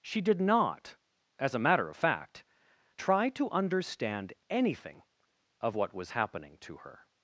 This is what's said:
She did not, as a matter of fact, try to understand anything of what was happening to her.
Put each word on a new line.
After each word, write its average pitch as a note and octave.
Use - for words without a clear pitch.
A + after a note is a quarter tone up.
She -
did F#3
not, F#3+
as C3
a B2
matter A#2
of D2+
fact, A#2+
try G3
to B3+
understand E3
anything F#3+
of A2
what G#2
was F2+
happening D#2+
to -
her. -